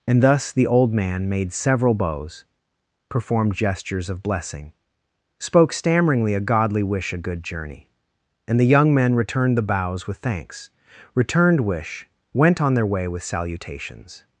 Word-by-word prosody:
And 125 0 +4
thus, 135 +1 +4
the 125 -2 +2
old 125 -1 +3
man 95 -3 -2
made 95 -2 -3
several 125 +2 +2
bows, 80 -6 -6 0.6
performed 110 -3 -1
gestures 95 -2 -4
of 95 0 -8
blessing, 85 -7 -6 0.7
spoke 165 -2 +4
stammeringly 155 -11 +2
a 100 - -1
godly 105 0 +1
wish 95 -3 -3
a - - -6
good 85 -1 -8
journey. 80 -6 -10 0.6
And 115 +2 +1
the 125 - +5
young 145 +3 +6
men 125 -3 +3
returned 125 +1 0
the - - +2
bows 95 -3 -3
with 100 -1 -7
thanks, 105 - -8 0.5
returned 165 +6 +3
wish, 95 -9 -6 0.3
went 160 +6 +4
on 140 -2 +2
their 115 -3 +2
way 100 -3 -2
with 90 0 -7
salutations. 85 -5 -9
105 Hz, 155 wpm, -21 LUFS, 90-125 Hz, 0.7 s, young